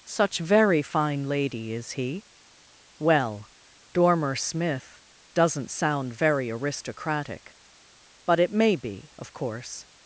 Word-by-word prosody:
"Such 200 -4 0
very 195 -1 +5
fine 150 -1 -1
lady, 140 -6 -3
is 115 +1 -7
he? 140 - -5 0.7
Well, 130 -10 +1 0.4
'Dormer 170 -6 +4
Smith' 155 +1 -3 0.3
doesn't 165 -7 +2
sound 140 -6 -1
very 135 0 +2
aristocratic; 145 +4 -5 0.7
but 170 -1 +4
it 175 - +4
may 215 -1 +4
be, 110 - -11
of - - -14
course." - - -8
150 Hz, 115 wpm, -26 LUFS, 130-170 Hz, 0.7 s, very